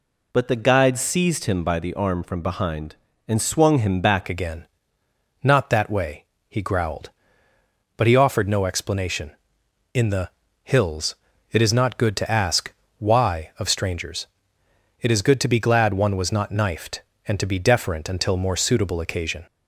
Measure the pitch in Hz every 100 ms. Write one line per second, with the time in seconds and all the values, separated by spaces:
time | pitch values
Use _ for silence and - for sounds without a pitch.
0 | _ _ _ 123 123 120 120 131 131 123
1 | - 180 180 156 - 92 82 85 87 -
2 | 98 87 85 90 87 90 92 78 78 -
3 | _ _ - 110 - - 156 147 104 92
4 | 104 95 - 90 85 80 - _ _ _
5 | _ _ _ _ 131 143 - 113 104 104
6 | 82 76 _ _ _ 110 92 95 82 73
7 | - _ _ _ _ _ _ _ _ -
8 | 113 123 135 - 98 104 92 - - 98
9 | 92 - 78 _ _ _ _ _ _ 127
10 | 110 98 87 _ _ _ - 135 90 78
11 | - - _ _ _ 113 113 120 127 -
12 | 113 98 - 110 92 - - _ _ _
13 | 107 120 113 85 80 - 104 - 98 90
14 | 78 - - _ _ _ _ _ _ _
15 | 120 110 101 139 127 120 117 117 110 98
16 | 104 95 92 107 101 104 104 82 - -
17 | _ _ - 101 98 95 107 120 - 80
18 | 78 92 - 92 95 90 - 117 95 85
19 | 82 90 80 80 - _